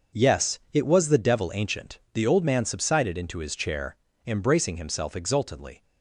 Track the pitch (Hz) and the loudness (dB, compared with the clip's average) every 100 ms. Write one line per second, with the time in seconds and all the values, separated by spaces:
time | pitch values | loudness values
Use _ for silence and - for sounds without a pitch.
0 | _ 107 131 95 - - _ 147 139 180 | _ 2 4 4 0 -6 _ -2 4 2
1 | 151 147 104 117 87 95 104 - - - | 4 2 4 0 0 -2 -4 -4 -10 -20
2 | _ 113 110 185 156 127 113 95 - 160 | _ -2 2 2 2 0 -2 -4 0 0
3 | 113 85 87 87 76 - - 73 69 _ | 0 -4 -6 -6 -8 -6 -4 -4 -6 _
4 | _ _ - 104 101 160 - 82 76 - | _ _ -6 -2 2 2 0 -6 -8 -6
5 | 78 92 85 139 - 69 69 - _ _ | -6 -6 -2 -2 -2 -10 -16 -18 _ _